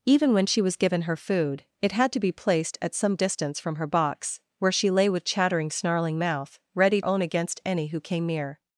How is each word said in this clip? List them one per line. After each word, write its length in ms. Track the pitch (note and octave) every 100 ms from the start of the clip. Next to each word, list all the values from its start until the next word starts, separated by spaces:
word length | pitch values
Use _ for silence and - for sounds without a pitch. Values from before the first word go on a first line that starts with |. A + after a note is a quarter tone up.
Even 280 | - C#4+ D4
when 120 | G#3
she 160 | G3 -
was 140 | F#3+
given 280 | - F#3 F3
her 120 | E3+
food 500 | D#3+ - F#3+ D3 C#3 _ _
it 100 | G3+
had 200 | G#3 B3+
to 80 | B3+
be 120 | G3
placed 460 | - - E3 D#3+ -
at 140 | E3
some 200 | - G#3
distance 440 | F#3+ F#3+ - D3 D3
from 160 | E3+
her 120 | D#3 D#3
box, 520 | E3+ D3+ - - - _ _
where 120 | F#3+
she 200 | F3+ G3+
lay 180 | F#3 G3+
with 140 | F3+
chattering 480 | - G3+ F#3 E3+ D#3
snarling 480 | - F3 E3+ E3 D#3+
mouth, 400 | F3 D3 C#3 - _
ready 260 | F#3 F#3+ G3+
own 160 | F3+ G3
against 400 | E3+ E3+ F3 -
any 240 | - F3+ D3+
who 120 | D#3+
came 260 | - E3+ E3
near. 340 | D#3+ C#3+ D3 _